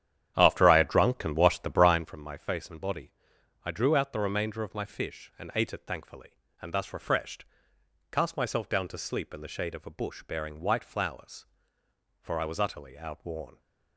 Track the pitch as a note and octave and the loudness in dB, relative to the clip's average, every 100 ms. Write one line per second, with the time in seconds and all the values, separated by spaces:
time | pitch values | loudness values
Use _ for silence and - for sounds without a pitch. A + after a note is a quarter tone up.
0 | _ _ _ - E2+ - F2+ D#2+ D#2+ F2+ | _ _ _ 6 6 8 8 8 6 4
1 | G2+ - E2 D2 F2 - E2+ E2+ F2 E2 | 4 0 -4 4 4 4 -2 6 6 6
2 | E2 D#2+ D2 D2 - F2 - E2+ F#2+ E2 | -2 -12 -12 -10 -6 -6 -6 -8 -6 -6
3 | D2 _ _ _ _ _ - E2 C3 D3+ | -12 _ _ _ _ _ -10 0 2 2
4 | C#3 A2 G2+ G2+ A2 A2 G#2+ G#2+ G2+ - | 0 -2 -2 0 -2 -4 -6 -6 -8 -6
5 | - - - - E2+ G#2+ A2+ F#2 - F2 | -8 -8 -20 -14 -6 -2 -2 -6 -6 -8
6 | - D#2 - _ _ _ F2 F#2+ G2 E2+ | -8 -18 -18 _ _ _ -4 -4 -4 -12
7 | - A#2+ - - - _ _ _ _ _ | -2 -4 -4 -16 -18 _ _ _ _ _
8 | _ - E3 - B2 A#2 G#2+ G2+ F#2 F2 | _ -2 -2 -2 -2 -4 -2 -2 -2 -8
9 | - A#2+ E2 D2+ D2+ - E2+ D#2+ E2+ D#2 | -6 -6 -6 -10 -10 -6 -6 -6 -14 -8
10 | G2+ - - D#2+ D#2 D2+ F2+ A#2 - G#2+ | -8 -8 -8 -6 -6 -4 -2 -2 -2 -4
11 | F2+ B1+ - - _ _ _ _ _ _ | -4 -6 -18 -20 _ _ _ _ _ _
12 | _ _ - E2 D#2+ E2 G2+ D#2 C#2+ C#2 | _ _ -4 -2 -2 -2 -2 -4 -16 -12
13 | D#2+ D#2 F2 D#2+ C2 - _ _ _ | -10 -10 -8 -8 -10 -16 _ _ _